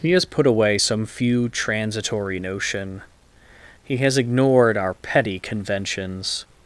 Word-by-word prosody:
He 165 +1 +1
has 180 -1 +5
put 150 -4 +1
away 110 -4 +4
some 110 +1 +2
few 120 +1 -1
transitory 110 -4 -3
notion, 95 +1 -5 0.9
he 135 - -2
has 135 +1 +2
ignored 125 -2 +4
our 95 -2 -2
petty 105 -9 0
conventions. 95 -2 -5
110 Hz, 125 wpm, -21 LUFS, 100-125 Hz, 0.9 s, has